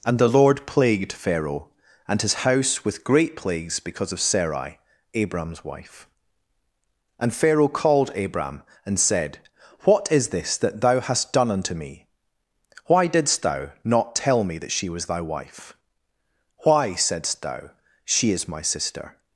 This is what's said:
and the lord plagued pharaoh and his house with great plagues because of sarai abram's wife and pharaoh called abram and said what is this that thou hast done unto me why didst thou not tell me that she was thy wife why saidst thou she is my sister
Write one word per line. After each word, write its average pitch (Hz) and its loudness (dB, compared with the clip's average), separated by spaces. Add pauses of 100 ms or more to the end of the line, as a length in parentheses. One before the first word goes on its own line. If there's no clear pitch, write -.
and 120 0
the 120 6
lord 139 6
plagued 110 2
pharaoh 76 -4 (380)
and 104 0
his 110 -2
house 131 0
with - -4
great 151 2
plagues 85 -6
because - -6
of 90 -6
sarai 73 -2 (340)
abram's 85 -4
wife - -14 (1120)
and 117 0
pharaoh 156 4
called 143 2
abram 78 -6 (200)
and 98 -2
said 80 0 (440)
what - 2
is 139 2
this - -4
that 107 -2
thou 123 4
hast - -4
done 120 2
unto 95 -4
me 76 -12 (800)
why 180 4
didst 160 0
thou 69 -4 (160)
not 117 0
tell 123 2
me 85 -4
that - -10
she - -4
was 85 -8
thy 87 -4
wife 78 -10 (840)
why 143 2
saidst - -4
thou 69 -10 (340)
she - 0
is 90 -2
my 78 -10
sister - -6 (140)